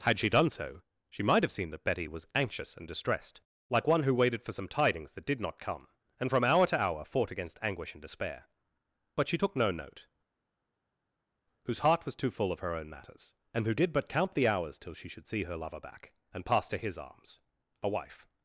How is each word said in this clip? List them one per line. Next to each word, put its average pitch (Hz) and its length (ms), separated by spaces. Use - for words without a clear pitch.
Had 113 140
she 110 120
done 143 200
so, 76 320
she - 120
might 147 220
have - 80
seen 90 180
that 78 140
Betty 87 240
was 80 260
anxious - 420
and 82 120
distressed, - 540
like 117 160
one 160 180
who 135 120
waited 120 260
for - 100
some 95 160
tidings 87 440
that - 160
did 139 120
not 90 200
come, 73 280
and 131 100
from 127 140
hour 160 240
to 160 140
hour 85 240
fought 117 280
against 90 300
anguish 90 320
and 78 80
despair 76 460
But 143 100
she 165 100
took 190 200
no 113 160
note, 78 340
whose - 160
heart 160 240
was 139 100
too 127 160
full 95 200
of 82 100
her 87 120
own 78 160
matters, - 460
and 110 140
who 110 80
did 156 180
but 143 160
count 180 240
the 131 140
hours 90 320
till 82 160
she - 140
should - 180
see 107 160
her 85 140
lover 78 220
back - 340
and 90 120
pass 113 240
to 98 100
his 95 180
arms, - 420
a 104 60
wife. 90 380